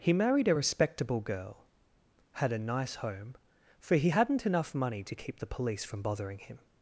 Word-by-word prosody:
He 170 - +6
married 245 +7 +4
a 170 - +7
respectable 150 -4 +2
girl 105 -2 -8 0.7
had 135 -5 0
a - - -1
nice 125 +4 -3
home, 110 +3 -8 0.5
for 175 - +3
he 165 +3 +5
hadn't 230 - +3
enough 170 -7 +1
money 125 -7 -2
to - - -9
keep - - -11
the - - -7
police 115 -6 -3
from 100 -2 -8
bothering 100 -2 -4
him. - - -16
130 Hz, 185 wpm, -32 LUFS, 105-170 Hz, 0.7 s, a